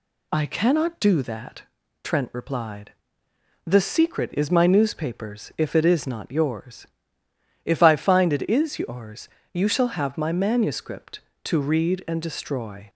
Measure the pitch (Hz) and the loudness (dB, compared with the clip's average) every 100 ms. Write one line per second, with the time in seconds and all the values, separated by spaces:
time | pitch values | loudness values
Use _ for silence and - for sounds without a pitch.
0 | _ _ _ 156 143 - 226 311 339 - | _ _ _ -4 -4 0 2 2 0 0
1 | 208 170 127 110 117 - - _ _ _ | 2 2 0 -8 -10 -16 -20 _ _ _
2 | - 151 123 123 - 131 113 104 104 _ | -2 -2 -2 -8 -6 -6 -6 -10 -14 _
3 | _ _ _ _ _ _ - 196 - - | _ _ _ _ _ _ 4 4 4 2
4 | 330 - 123 - 143 170 175 196 220 - | 2 0 -2 -2 2 4 6 6 4 -2
5 | 143 - 107 104 - - 151 160 160 175 | -6 -6 -10 -12 -14 -4 0 4 4 2
6 | 135 113 98 143 151 107 123 - - _ | -2 -8 -6 -2 -2 -4 -14 -20 -20 _
7 | _ _ _ _ _ _ - 160 170 151 | _ _ _ _ _ _ -4 6 6 6
8 | - 185 180 143 - 240 311 - - 123 | 2 2 2 0 0 0 0 -4 -8 -8
9 | 110 107 - _ _ 175 208 - 247 - | -12 -14 -18 _ _ -2 -2 0 -2 0
10 | 139 147 156 175 196 240 180 123 - 104 | -4 -2 -2 0 0 2 0 -2 -10 -12
11 | - - _ _ - 156 139 160 165 185 | -12 -20 _ _ -4 -2 0 0 0 -2
12 | - 165 160 - - 131 110 101 104 | -4 -4 -6 -10 -6 -6 -6 -12 -16